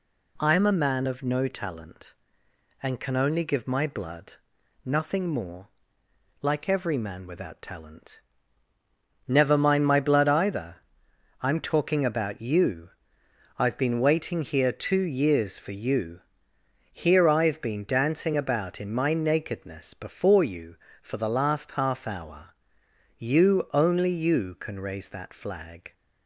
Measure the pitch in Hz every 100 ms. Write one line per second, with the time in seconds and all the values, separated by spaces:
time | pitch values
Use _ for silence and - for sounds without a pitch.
0 | _ _ _ - 151 170 208 190 143 131
1 | 131 127 127 127 131 - 98 82 80 -
2 | - _ _ _ _ _ _ _ 131 127
3 | - 127 139 160 160 131 127 131 151 120
4 | 85 85 - - _ _ _ _ 127 147
5 | 156 196 180 143 90 87 98 _ _ _
6 | _ _ _ _ 143 147 - 190 180 139
7 | 107 92 90 85 87 - - 87 78 78
8 | - - _ _ _ _ _ _ _ _
9 | _ _ - 135 143 147 147 147 143 143
10 | 139 143 143 147 202 131 82 87 _ _
11 | _ _ _ _ 131 156 - 156 143 151
12 | 131 110 101 - 117 160 160 82 85 _
13 | _ _ _ _ _ - 123 - 127 120
14 | 135 160 - 170 143 139 127 120 - 190
15 | 185 127 151 143 101 - - 101 120 135
16 | 85 85 _ _ _ _ _ _ _ -
17 | 170 185 170 156 165 147 117 104 101 131
18 | 147 160 160 151 131 117 92 - 101 117
19 | 143 160 156 156 151 113 92 80 - -
20 | 110 - 185 202 139 87 82 85 - -
21 | - 107 110 120 143 151 - - 135 127
22 | - 95 82 71 80 _ _ _ _ _
23 | _ _ 117 143 190 190 - 143 165 175
24 | 180 175 160 156 92 90 - 98 98 98
25 | - 98 - - 107 87 82 85 - _
26 | _ _